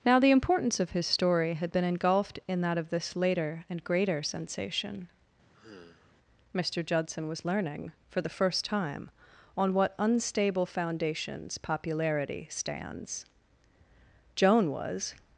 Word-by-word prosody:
Now 250 +1 +8
the 270 +1 +8
importance 270 - +4
of 185 -2 0
his 175 -2 -1
story 170 -1 +3
had 170 +1 -4
been 180 0 +2
engulfed 180 +3 +2
in 185 -1 -1
that 170 -1 +1
of 165 -1 -6
this 170 +1 -3
later 175 -3 0
and 170 -3 -7
greater 175 -3 +1
sensation, 185 +5 -4 1.5
Mister 175 -1 -1
Judson 160 -1 -2
was 160 +1 -7
learning, 175 -5 -2 0.2
for 185 - -1
the 160 - -5
first 185 +1 +1
time, 200 -9 -3 0.5
on 190 0 +2
what 195 0 +3
unstable 210 -4 +2
foundations 165 -3 -4
popularity 155 -2 -2
stands. - - -6 1.1
Joan 195 -4 +6
was 95 -6 -5
180 Hz, 130 wpm, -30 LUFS, 165-195 Hz, 1.5 s, Now